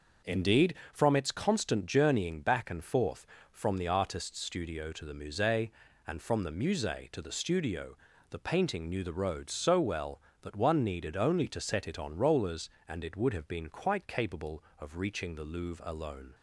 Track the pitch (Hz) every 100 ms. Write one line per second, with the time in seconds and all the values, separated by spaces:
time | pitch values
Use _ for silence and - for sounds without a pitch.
0 | _ _ - 90 90 117 180 - - -
1 | 147 139 135 - - 214 - 113 90 135
2 | 151 123 85 80 73 123 - 87 - 135
3 | 95 60 - - - - 113 95 87 95
4 | 95 - - - - 90 82 80 78 80
5 | 78 73 73 76 107 113 113 - - _
6 | - 80 - 113 85 80 147 196 104 67
7 | 64 - 80 - - 185 139 82 67 -
8 | - - _ - - 175 175 87 80 95
9 | 87 82 95 76 73 - - 180 131 80
10 | 73 69 _ _ - 101 127 160 110 87
11 | 80 95 123 180 131 87 - 104 - 80
12 | 73 80 135 151 95 80 - _ - 82
13 | 80 90 127 92 73 85 80 - 185 202
14 | - - 110 85 78 78 - - 76 85
15 | 101 - 87 78 76 87 87 82 - 78
16 | 78 69 67 64